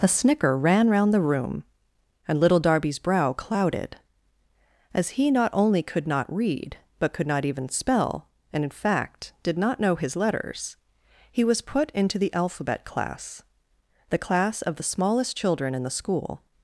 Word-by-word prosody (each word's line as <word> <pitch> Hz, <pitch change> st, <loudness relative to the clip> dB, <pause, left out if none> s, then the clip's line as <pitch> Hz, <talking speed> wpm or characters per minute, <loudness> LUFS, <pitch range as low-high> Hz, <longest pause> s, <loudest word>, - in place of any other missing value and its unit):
A -, -, +8 dB
snicker 250 Hz, -, +4 dB
ran 185 Hz, +11 st, +5 dB
round 205 Hz, 0 st, +4 dB
the 210 Hz, -, +5 dB
room, 140 Hz, -, -1 dB, 0.6 s
and 155 Hz, -1 st, +1 dB
little 175 Hz, +2 st, +6 dB
Darby's 160 Hz, -3 st, +2 dB
brow 175 Hz, -3 st, +1 dB
clouded. 195 Hz, 0 st, -2 dB, 1.0 s
As 180 Hz, -1 st, +1 dB
he 275 Hz, +3 st, +1 dB
not 245 Hz, -4 st, +3 dB
only 200 Hz, -4 st, +3 dB
could 165 Hz, +1 st, -4 dB
not 140 Hz, -1 st, -1 dB
read, 195 Hz, -, -3 dB, 0.2 s
but -, -, +1 dB
could -, -, -4 dB
not 145 Hz, -1 st, 0 dB
even 135 Hz, -2 st, -3 dB
spell, 240 Hz, -, 0 dB, 0.2 s
and 150 Hz, -1 st, 0 dB
in 145 Hz, -, -4 dB
fact 205 Hz, +6 st, -3 dB
did 170 Hz, -1 st, -1 dB
not 230 Hz, +7 st, 0 dB
know 190 Hz, -5 st, +3 dB
his 145 Hz, -4 st, -5 dB
letters, 215 Hz, +4 st, -3 dB, 0.5 s
he 240 Hz, -, +1 dB
was 235 Hz, -1 st, +3 dB
put 285 Hz, +1 st, -2 dB
into 200 Hz, +1 st, 0 dB
the 200 Hz, -1 st, -1 dB
alphabet 175 Hz, +1 st, -3 dB
class, -, -, -7 dB, 0.6 s
the -, -, 0 dB
class 190 Hz, +4 st, 0 dB
of 170 Hz, -3 st, -4 dB
the 160 Hz, -, -9 dB
smallest 240 Hz, +9 st, 0 dB
children 150 Hz, -10 st, -1 dB
in 130 Hz, -1 st, -4 dB
the 130 Hz, -, -5 dB
school. 130 Hz, -, -4 dB
180 Hz, 170 wpm, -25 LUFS, 150-215 Hz, 1.0 s, A